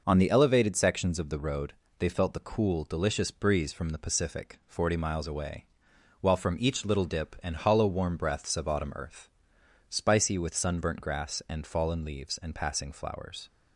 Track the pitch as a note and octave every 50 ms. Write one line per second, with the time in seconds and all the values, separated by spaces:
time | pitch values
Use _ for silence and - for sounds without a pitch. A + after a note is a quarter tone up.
0 | _ - F#2+ F#2 F#2+ - G2+ B2+ D3 C3+ C3 B2 A2+ G#2 F#2 - - F#2 - -
1 | - F2+ E2 F2 E2 C#2+ D#2 D2 C#2+ D#2 C#2+ C#2+ C#2+ - - _ _ _ _ _
2 | F2+ F2 - - F#2+ - - - _ - - - A2 G2 F2+ D#2+ D2 _ D#2+ D#2+
3 | F#2 G#2+ - - F#2+ - - _ - G2+ G2+ F2+ D#2 D2 - - F2 D#2+ D#2 -
4 | - - - - F2 E2 - - - _ - _ _ _ - - E2+ E2+ E2+ E2
5 | D#2+ D#2+ D#2 D#2+ D2+ D#2+ D2 D2+ D2 D2 - - _ _ _ _ _ _ _ _
6 | _ _ _ _ - F#2+ F#2 - - F2 F2 D#2 A#2+ C3+ C3+ - - G2+ G#2 G2+
7 | F#2 D#2 - D#2+ D#2 - - - - F2+ D#2 D#2 - G#2+ G#2+ A2 A2 G2+ F2 F#2
8 | F#2 F2 E2+ D#2 E2 D#2 D2 C#2+ - - - - C#2+ D#2 D2+ C#2+ C#2+ C#2+ - -
9 | C2+ - - - - _ _ _ _ _ _ _ _ _ _ _ _ _ - -
10 | _ A2 G#2+ G#2+ - - G2+ F2+ E2+ D#2+ - - - F2+ F2 E2+ E2 E2+ - -
11 | - D#2 D2 D2 D2 - - - - - D#2+ D#2 D#2 - - E2+ E2 E2 E2+ E2
12 | D#2 D2+ D2 C2+ C2+ - - - - E2 D#2 - D#2 D2 - - C#2 C#2+ - -
13 | - - - - - - - - - _ _ _ _ _ _